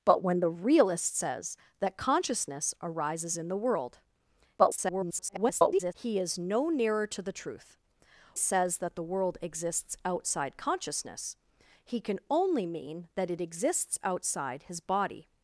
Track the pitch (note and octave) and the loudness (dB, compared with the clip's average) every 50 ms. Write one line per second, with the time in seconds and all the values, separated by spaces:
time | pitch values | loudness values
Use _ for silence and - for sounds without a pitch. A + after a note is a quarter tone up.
0 | _ G#3 F3+ - F3+ F3+ F3+ F3+ F3+ E3 E3+ E3+ F3+ B3 D#4 E4 A3+ F#3+ E3+ E3 | _ 6 6 6 6 2 2 4 2 2 0 0 4 6 8 8 8 6 4 0
1 | - - - - F3+ D3 B2 A2+ - - - _ - _ _ _ G3 F#3+ - - | -2 -4 -4 -2 -4 -4 -4 -4 -8 -10 -12 _ -18 _ _ _ -4 -4 -2 -2
2 | - B3+ C#4 E4+ - - A#3+ - - - C#3 C#3+ - - - _ - E3+ E3 D#3+ | 0 2 2 2 2 0 -2 -2 -2 -4 -6 -4 -4 -4 -4 _ -8 -6 -2 -2
3 | D3+ D3+ D#3+ E3 E3 E3 D#3 E3+ E3 E3+ F#3 G3+ A3 B3+ A3 E3 B2+ B2 - - | -2 -2 -2 -4 -4 -4 -4 -4 -4 -4 -4 -2 0 0 0 0 -2 -6 -10 -16
4 | _ _ _ _ _ _ _ _ _ _ _ - F#3+ - - - - F#3 F3 F#3+ | _ _ _ _ _ _ _ _ _ _ _ 6 6 6 6 2 -2 0 0 0
5 | F#3 F3 - - - - - F#3 G3+ C4 - - - - - F#3+ F3+ F3 F3 - | -2 -2 -4 -6 -8 -8 -4 0 0 2 6 6 6 6 6 2 0 0 -4 -4
6 | - A#3+ G#3+ F#3+ F#3 E3 - F3+ F3 F3+ G#3 A#3 C#4+ E4+ E4 C4+ A3+ A3 G#3+ G#3+ | -4 -2 0 0 0 0 -2 -4 -2 0 2 2 2 2 2 2 4 4 2 2
7 | G#3 G#3 - - F3+ G3 F#3 - - D3+ A2 - - - - _ _ _ _ _ | 0 -2 -6 -8 -8 -8 -10 -8 -10 -10 -12 -12 -16 -20 -20 _ _ _ _ _
8 | _ _ - - - - _ - - - G3 F#3 F#3 F3+ F3 - F3+ E3+ _ - | _ _ -20 -20 -20 -12 _ -4 -2 2 2 2 2 2 0 -2 -4 -6 _ -6
9 | E3 E3 F#3 F#3+ F#3+ F3+ E3+ - - E3+ - D#3+ E3+ E3+ E3+ - - - - - | -6 -4 -2 0 0 0 -2 -4 -10 -8 -8 -4 -4 -2 -2 -4 -6 -6 -14 -6
10 | _ F#3+ F3+ E3+ - - - E3+ C#3+ C3+ - - - C#4 F4+ F4+ - - - - | _ -4 -4 -2 -2 -4 -2 -2 -2 -4 -6 -6 -4 -2 -2 -2 -4 -6 -6 -6
11 | - - E2 - - - - _ _ _ _ _ - _ - _ _ - B3 A#3 | -8 -8 -12 -12 -12 -12 -14 _ _ _ _ _ -20 _ -20 _ _ -8 -8 -6
12 | - - G3+ - _ _ C#4 E4 F#4+ F#4+ F4 B3+ F#3 E3+ E3+ D#3+ - C#3+ D#3 E3+ | -4 -4 -6 -6 _ _ 0 2 2 2 0 0 -2 -4 -6 -8 -8 -8 -10 -12
13 | F3 - _ F#3+ F#3 E3+ F3 E3 F3+ E3 E3+ E3+ G#3+ D4+ F4 - - - - - | -12 -10 _ -4 -4 -2 -2 -4 -4 -8 -4 -2 -2 0 0 -2 -4 -4 -8 -4
14 | - G3 F#3 - - - - F3 C#3 C3+ B2 D3+ - - F3+ E3+ _ - F#3+ G3+ | -2 -4 -4 -2 -4 -4 -4 -4 -6 -6 -8 -10 -10 -12 -12 -12 _ -2 0 0
15 | G3 E3+ - - - _ _ _ | 0 -2 -6 -12 -18 _ _ _